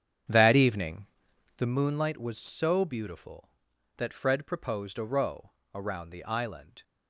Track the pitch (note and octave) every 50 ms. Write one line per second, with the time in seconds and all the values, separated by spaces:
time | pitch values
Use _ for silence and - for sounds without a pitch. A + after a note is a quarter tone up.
0 | _ _ _ _ _ - G#2+ A2+ A2 A2+ A#2 C#3 C3+ B2 G#2+ G#2 F2 D#2+ E2 G2+
1 | G2 _ _ _ _ _ _ _ _ _ _ - B2 A#2+ B2 C3+ C#3+ C#3+ D3 D3
2 | D3+ D#3 D#3 - A#2 A#2 A2+ - - - - - E3 D#3+ F3 F#3+ F#3+ D#3+ C3 A2+
3 | G#2+ G2 E2+ - - - E2 - _ _ _ _ _ _ _ _ _ _ _ -
4 | B2+ A#2 - - - C3+ C3 C#3+ D3 - F3+ - - - A2 G#2 G2+ G2+ - -
5 | A2 G#2+ C3 C#3 B2+ F#2 C#2+ - - - _ _ _ _ - G2+ G2 G#2 F#2+ F2
6 | E2+ E2 F2 F2 - G2 A2 A#2 A#2+ A2+ F2 D2 C#2+ D#2+ _ - - _ _ _
7 | _